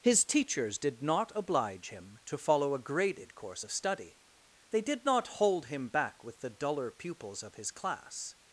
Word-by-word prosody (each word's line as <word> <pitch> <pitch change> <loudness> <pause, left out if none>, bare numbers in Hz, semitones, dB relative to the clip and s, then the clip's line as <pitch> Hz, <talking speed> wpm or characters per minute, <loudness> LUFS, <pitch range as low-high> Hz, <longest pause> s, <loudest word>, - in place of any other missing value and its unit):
His 245 -3 +9
teachers 260 - +2
did 145 +1 -2
not 160 +9 +2
oblige 105 - 0
him 100 0 -15
to 150 - -5
follow 145 -2 +4
a 140 - -1
graded 180 +9 -1
course - - -8
of - - -9
study. - - -2 0.5
They 220 -1 +3
did 290 +3 -2
not 260 -4 +2
hold 195 -6 +4
him 135 -4 -6
back 150 -5 0
with 115 0 -14
the 130 - -5
duller 145 +5 -2
pupils 165 - -9
of - - -15
his - - -4
class. - - -6
150 Hz, 185 wpm, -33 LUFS, 125-210 Hz, 0.5 s, His